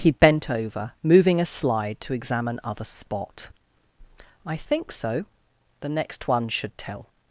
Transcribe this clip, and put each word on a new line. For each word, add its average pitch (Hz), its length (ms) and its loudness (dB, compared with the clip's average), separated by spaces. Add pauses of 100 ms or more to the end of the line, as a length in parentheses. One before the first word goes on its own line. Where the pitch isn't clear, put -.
He 170 80 6
bent 156 400 4
over, 113 440 -6 (100)
moving 175 360 6
a 170 60 0
slide 110 560 0
to - 140 -6
examine 120 480 -4
other 110 200 -8
spot. - 680 -4 (920)
"I 160 140 -6
think - 340 -4
so. 120 340 -4 (560)
The 147 80 -8
next - 380 -6
one 120 220 0
should - 260 -8
tell." - 360 -14 (180)